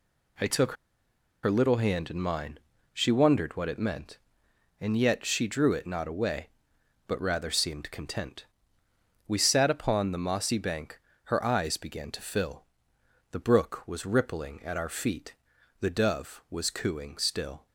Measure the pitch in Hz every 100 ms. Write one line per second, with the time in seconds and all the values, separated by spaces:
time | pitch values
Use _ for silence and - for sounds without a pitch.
0 | _ _ _ - 104 - 131 - _ _
1 | _ _ _ _ 104 104 131 120 113 87
2 | 78 85 90 80 76 76 _ _ _ -
3 | - 117 151 139 80 - 85 - 107 82
4 | 69 - _ _ _ _ _ _ 104 110
5 | 123 110 - - 110 131 143 85 87 87
6 | 78 82 107 71 - _ _ _ _ _
7 | - - 92 85 80 - 85 76 - -
8 | 78 - 85 - - _ _ _ _ _
9 | _ _ - 104 - 139 143 - - 107
10 | 98 87 90 98 - 117 92 80 78 -
11 | _ _ - - 120 117 80 - 78 80
12 | 76 - - 104 82 67 _ _ _ _
13 | _ _ _ - - 117 - - - 85
14 | 95 120 123 85 69 73 82 87 82 -
15 | 123 78 - _ _ _ _ _ 95 87
16 | 110 73 - - _ 85 - - 101 76
17 | 71 71 - - 71 69 _